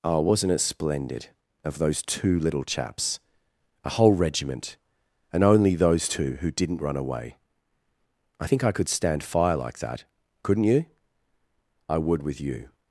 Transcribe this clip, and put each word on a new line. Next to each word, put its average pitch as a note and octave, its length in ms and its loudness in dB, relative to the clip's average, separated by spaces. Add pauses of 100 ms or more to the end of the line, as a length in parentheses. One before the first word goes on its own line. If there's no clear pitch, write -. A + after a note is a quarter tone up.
"Oh, E2 160 2
wasn't F#2+ 320 2
it E2+ 80 0
splendid C#2 680 -6 (360)
of D2 140 -6
those D2+ 240 0
two - 380 -2
little D2+ 240 -2
chaps - 560 -6 (640)
a - 60 -6
whole A2 240 6
regiment! C#2+ 640 -4 (560)
And F2+ 100 4
only G2+ 320 6
those E2+ 320 2
two C2+ 340 -4
who E2 100 -4
didn't E2 300 -4
run C#2+ 160 -4
away! C2 400 -8 (1000)
I - 80 -6
think C3 200 0
I A2+ 80 4
could F#2 180 -2
stand D#2 340 -2
fire E2+ 340 2
like A#1+ 220 -8
that, A#1 260 -10 (380)
couldn't G#2 200 2
you?" B2 220 4 (1040)
"I D#2 80 0
would D#2+ 260 0
with C#2+ 160 -8
you." B1+ 300 -8 (220)